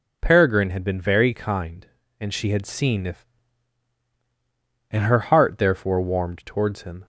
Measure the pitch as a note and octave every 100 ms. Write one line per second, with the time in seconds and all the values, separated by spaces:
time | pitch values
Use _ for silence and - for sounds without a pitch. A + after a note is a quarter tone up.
0 | _ _ - E3+ D#3 G#2+ G2 F#2+ F#2+ F#2+
1 | F#2 G2+ B2 A#2 - G2 E2 F2 - _
2 | _ _ G#2 - G#2 G2+ G2+ - C#3 G#2+
3 | F2+ F2+ _ _ _ _ _ _ _ _
4 | _ _ _ _ _ _ _ _ _ G#2+
5 | G#2 A#2+ - D#3+ C3+ G2 G2 F#2+ F#2+ F2+
6 | F#2 F#2 F2 F2 - - G#2 G2 F#2 E2